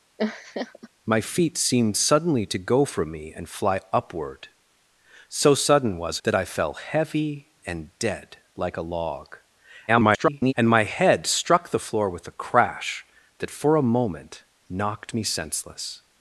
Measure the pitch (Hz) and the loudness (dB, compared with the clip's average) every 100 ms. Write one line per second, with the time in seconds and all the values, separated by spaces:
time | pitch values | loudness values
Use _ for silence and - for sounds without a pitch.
0 | _ - 214 - - - 247 - - _ | _ -6 -6 -6 -14 -12 -12 -14 -20 _
1 | - 110 - - 170 - - 123 110 98 | 0 0 0 0 0 0 0 2 2 0
2 | - 151 175 135 98 101 90 123 143 - | 2 2 4 0 0 -6 2 2 2 0
3 | 78 80 78 - 85 - 104 95 - 120 | -4 -6 -12 -14 -14 -4 -2 -2 0 -2
4 | - 87 69 65 - _ _ _ _ _ | -2 -8 -8 -12 -20 _ _ _ _ _
5 | _ - _ - 151 139 - 147 120 85 | _ -20 _ 2 4 4 4 4 4 -2
6 | 85 - - 101 90 - 80 71 - 151 | -6 -2 0 0 0 -2 -2 -4 -4 -2
7 | 156 156 151 143 _ _ - 85 76 _ | -2 -2 -4 -8 _ _ -10 -10 -10 _
8 | 113 - - - _ - 90 92 85 85 | -4 -4 -12 -20 _ -8 -6 -6 -6 -4
9 | 82 69 - - _ _ _ - - 117 | -4 -8 -14 -20 _ _ _ -12 2 4
10 | 107 104 160 143 127 135 113 117 101 - | 6 4 2 2 0 2 4 4 4 2
11 | 185 107 - - - 175 175 - - 110 | 4 4 0 -4 2 2 2 -6 -2 -2
12 | 101 87 - - - 123 101 - - - | -2 -4 -12 -14 2 2 2 -2 -10 -10
13 | - _ _ _ 90 - 147 156 127 120 | -14 _ _ _ -12 -2 2 2 2 2
14 | 117 78 - - _ _ _ 92 104 107 | 0 -4 -14 -20 _ _ _ -4 -4 -6
15 | - 117 104 - 78 - 85 - - - | -8 -6 -4 -6 -6 -8 -10 -14 -14 -14
16 | _ _ | _ _